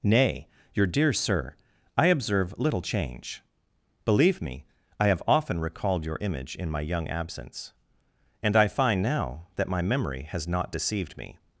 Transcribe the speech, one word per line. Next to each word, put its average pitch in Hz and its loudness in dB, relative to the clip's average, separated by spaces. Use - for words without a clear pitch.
'Nay! 107 4
your 101 4
dear 139 2
sir, 76 -2
I 147 4
observe 104 0
little 123 0
change. 73 -6
Believe 139 4
me, 65 -8
I 104 4
have 95 4
often 120 2
recalled 82 -2
your 80 -4
image 78 -4
in 85 -4
my 76 -2
young 82 -2
absence, - -8
and 104 0
I 107 6
find 110 2
now 87 -2
that 98 0
my 90 0
memory 87 -2
has 80 -6
not 90 -2
deceived 92 -4
me. 50 -12